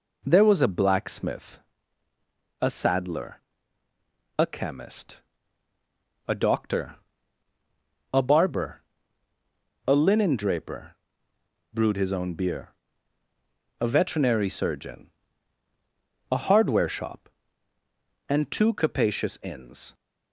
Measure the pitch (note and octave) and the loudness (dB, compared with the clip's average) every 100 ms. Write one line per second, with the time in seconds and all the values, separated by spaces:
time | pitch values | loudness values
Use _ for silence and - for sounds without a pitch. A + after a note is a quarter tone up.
0 | _ _ - F3 G#3+ F#3 B2 F#2 G2 F#2+ | _ _ 4 6 6 4 2 2 2 2
1 | - - F2 A#1 - - _ _ _ _ | 0 -4 -4 -6 -12 -20 _ _ _ _
2 | _ _ _ _ _ _ C3 - - F2+ | _ _ _ _ _ _ -2 0 0 -2
3 | F2+ D2+ A1+ - _ _ _ _ _ _ | -4 -8 -8 -16 _ _ _ _ _ _
4 | _ _ _ - E3 - E2+ C2 B1 - | _ _ _ -4 -4 -2 -8 -8 -14 -14
5 | - - _ _ _ _ _ _ _ _ | -14 -20 _ _ _ _ _ _ _ _
6 | _ _ - G#2 G#2+ B2 - G2 C#2 - | _ _ -6 0 2 0 -2 -4 -4 -16
7 | _ _ _ _ _ _ _ _ _ _ | _ _ _ _ _ _ _ _ _ _
8 | _ C3+ B2+ D3+ F3+ A2 D#2 - _ _ | _ 0 4 2 2 -2 -6 -10 _ _
9 | _ _ _ _ _ _ _ _ - C#3+ | _ _ _ _ _ _ _ _ 0 2
10 | E3 A3 G3 B2+ G2+ E2+ - C2 E2 _ | 4 2 2 0 0 -2 -4 -12 -12 _
11 | _ _ _ _ _ _ _ A2+ A2 G2 | _ _ _ _ _ _ _ 0 0 2
12 | F#2+ F#2+ F2+ E2+ F#2 D2 - _ _ _ | -2 -2 -4 -2 -2 -4 -10 _ _ _
13 | _ _ _ _ _ _ _ _ A#2+ C3+ | _ _ _ _ _ _ _ _ 0 0
14 | F3+ D#3 C3 A2+ G2 - F2+ C#2+ C#2 A#1 | 0 0 0 2 0 -2 -4 -4 -10 -14
15 | - _ _ _ _ _ _ _ _ _ | -20 _ _ _ _ _ _ _ _ _
16 | _ _ _ C3 - G#3 F#3+ G#2+ E2 - | _ _ _ -4 4 4 4 2 0 -4
17 | - - _ _ _ _ _ _ _ _ | -8 -12 _ _ _ _ _ _ _ _
18 | _ _ - D3 D3 - A3 G#3+ D#3 - | _ _ -2 -2 0 2 2 2 -2 2
19 | A2 - G2 - F#2 C#2 B1 - - _ | 0 0 -6 -6 -10 -10 -12 -10 -10 _
20 | _ _ _ | _ _ _